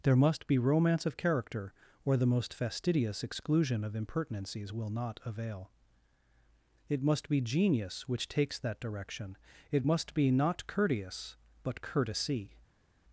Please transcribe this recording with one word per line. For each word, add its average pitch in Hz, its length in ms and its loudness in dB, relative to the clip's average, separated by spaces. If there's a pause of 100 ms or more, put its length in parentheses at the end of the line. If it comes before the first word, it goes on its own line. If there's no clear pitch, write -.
There 135 120 6
must 143 320 4
be 139 100 4
romance 160 480 2
of - 120 -2
character, 120 560 -2 (320)
or 135 120 4
the 127 80 4
most 123 280 2
fastidious 120 720 -2
exclusion 127 600 0
of 107 120 -4
impertinencies 104 800 -6
will 110 160 -4
not 113 360 -4
avail. 107 440 -8 (1200)
It 139 140 0
must 147 260 0
be 143 120 2
genius 123 680 0
which 123 200 -4
takes 143 320 -2
that 113 200 -6
direction: 101 580 -8 (340)
it 135 140 2
must 156 300 0
be 139 180 4
not 143 360 2
courteous, 127 680 -2 (280)
but - 200 -6
courtesy. 113 760 -2 (540)